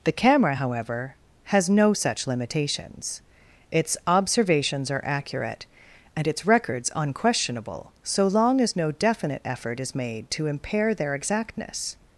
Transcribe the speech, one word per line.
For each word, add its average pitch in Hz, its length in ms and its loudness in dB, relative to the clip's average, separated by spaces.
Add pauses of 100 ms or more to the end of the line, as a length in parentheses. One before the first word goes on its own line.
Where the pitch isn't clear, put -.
The 165 80 2
camera, 233 440 4
however, 123 600 -4 (300)
has 190 240 2
no 208 240 6
such - 320 -2
limitations; - 960 -4 (480)
its 160 280 0 (100)
observations 175 800 2
are 139 140 -2
accurate 127 640 -4 (500)
and 156 100 -2
its 151 200 -2
records 202 500 2
unquestionable, 135 1040 -2
so - 240 0
long 226 360 4
as 220 160 0
no 156 160 0
definite 175 500 0
effort 120 380 -6
is 127 140 -8
made 120 360 -6
to 156 160 -2
impair 214 480 0
their 143 200 -2
exactness. - 840 -6 (200)